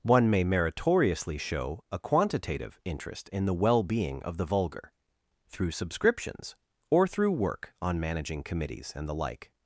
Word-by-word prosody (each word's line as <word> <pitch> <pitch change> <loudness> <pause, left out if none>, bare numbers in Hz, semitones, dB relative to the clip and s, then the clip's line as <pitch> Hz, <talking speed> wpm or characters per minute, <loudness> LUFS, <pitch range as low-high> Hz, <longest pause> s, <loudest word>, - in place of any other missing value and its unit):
One 120 -1 +7
may 95 -3 +4
meritoriously 90 - +2
show 70 - -4
a - - -4
quantitative - - 0
interest - - -8
in 95 0 -2
the 95 - +1
well 110 +6 +5
being 95 - -2
of 85 -1 -7
the - - -1
vulgar, 95 -6 -2 0.6
through 85 -3 -3
subscriptions 85 +1 0 0.3
or 175 +5 +7
through 205 +2 +2
work 175 - -2
on 90 -1 -1
managing 80 -2 -4
committees 80 -2 -6
and 75 +2 -7
the 75 - -4
like. 75 -5 -6
90 Hz, 155 wpm, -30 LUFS, 80-110 Hz, 0.6 s, One